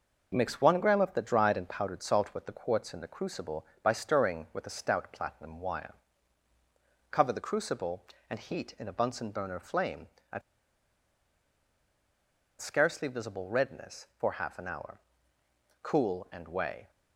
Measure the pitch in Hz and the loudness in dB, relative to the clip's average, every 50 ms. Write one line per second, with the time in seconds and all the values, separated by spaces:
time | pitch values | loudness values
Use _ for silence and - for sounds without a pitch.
0 | _ _ _ _ _ _ - 120 117 - - - 135 151 175 180 190 214 208 202 | _ _ _ _ _ _ 0 2 2 0 2 6 6 6 6 8 6 4 6 6
1 | 190 180 - 120 110 - 120 113 107 104 101 95 90 - - - 104 95 92 - | 4 2 2 -4 0 4 4 6 6 6 6 4 0 -6 -4 -4 -4 -4 -4 -8
2 | - - 117 104 101 - - 98 - - - - - - 117 104 - - - 87 | 0 2 4 4 4 2 -6 -8 -10 -8 -14 -8 0 0 0 0 0 -4 -12 -10
3 | 80 - - - 190 180 - - 87 78 78 76 - _ _ _ _ - 113 - | -12 -12 -6 -6 -6 -6 -4 -8 -6 -6 -6 -6 -8 _ _ _ _ 2 2 2
4 | - - 156 143 120 95 85 82 80 - - - - 101 - - - - 104 90 | 0 2 4 4 4 4 0 -4 -10 -10 -10 -10 -8 -8 -12 -6 0 0 0 0
5 | - - - - 85 78 - _ 78 78 80 82 90 92 85 76 - - - _ | 0 -6 -8 -8 -8 -8 -8 _ -14 -12 -12 -8 -6 -4 -4 -4 -6 -10 -18 _
6 | _ _ _ _ _ _ _ _ _ _ _ _ _ _ _ _ _ _ _ _ | _ _ _ _ _ _ _ _ _ _ _ _ _ _ _ _ _ _ _ _
7 | _ _ - - 147 127 101 101 - - - 214 - - 135 117 92 87 87 92 | _ _ 2 4 4 4 2 -4 -4 -4 -4 -4 -2 -2 -4 -2 -2 -4 -4 -6
8 | _ - - _ _ _ 117 107 - - 170 123 117 - - - 117 107 - - | _ -20 -20 _ _ _ -8 -8 -6 -6 -6 -6 -6 -8 -10 -10 -10 -8 0 0
9 | 120 123 120 - 120 107 101 107 98 95 92 87 - - - 175 190 113 76 80 | 0 0 0 -6 -8 -6 -4 -4 -4 -4 -6 -8 -8 -4 -2 -2 -2 -2 -4 -8
10 | 78 - _ _ _ _ - 101 _ _ _ _ _ _ _ _ _ _ _ _ | -14 -18 _ _ _ _ -10 -10 _ _ _ _ _ _ _ _ _ _ _ _
11 | _ _ _ _ _ _ _ _ _ _ _ _ _ _ _ _ _ _ _ _ | _ _ _ _ _ _ _ _ _ _ _ _ _ _ _ _ _ _ _ _
12 | _ _ _ _ _ _ _ _ _ _ _ - - - - 147 151 165 - - | _ _ _ _ _ _ _ _ _ _ _ -14 -14 -2 4 4 4 4 4 -2
13 | 160 135 123 120 110 113 98 101 92 92 110 127 135 - 165 - - - - - | -6 -4 -4 -4 -6 -6 -6 -6 -6 0 0 0 0 0 -4 -14 -14 -14 -16 -18
14 | - _ _ _ - 104 - - 87 78 - - 90 92 82 73 - - - _ | -18 _ _ _ -2 -2 0 -2 -6 -6 -6 -8 -8 -6 -6 -6 -8 -12 -14 _
15 | _ _ _ _ _ _ _ _ _ _ _ _ _ _ _ _ - - - 156 | _ _ _ _ _ _ _ _ _ _ _ _ _ _ _ _ -6 2 2 2
16 | 123 101 90 92 98 - - 90 82 - 85 92 87 67 - 57 - _ _ _ | 4 2 0 -4 -8 -12 -12 -14 -12 -4 -2 -2 -2 -2 -4 -8 -16 _ _ _
17 | _ _ _ | _ _ _